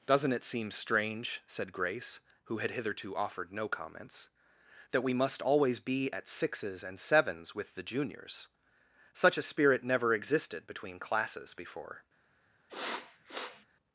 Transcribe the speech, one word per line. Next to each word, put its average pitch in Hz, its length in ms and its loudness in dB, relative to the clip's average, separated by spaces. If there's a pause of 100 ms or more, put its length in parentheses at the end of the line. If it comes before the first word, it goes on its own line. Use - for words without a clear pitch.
"Doesn't 139 280 4
it 117 100 -2
seem 110 280 -4
strange," 110 760 -2
said 95 240 -6
Grace, 95 480 -2 (260)
who 117 120 -4
had 107 140 -2
hitherto 107 440 -4
offered 92 380 -4
no 107 160 -4
comments, 82 600 -10 (640)
"that 131 100 2
we 127 120 2
must 131 280 0
always 135 380 4
be 131 320 -2
at 95 160 -8
sixes 98 560 -4
and 95 160 -10
sevens 90 560 4
with 101 200 -6
the 92 80 -8
juniors? - 680 -6 (680)
Such 180 240 6
a 147 40 0
spirit 135 420 6
never 120 300 4
existed 107 520 0
between 92 340 -10
classes - 540 -2
before. - 500 -12 (1900)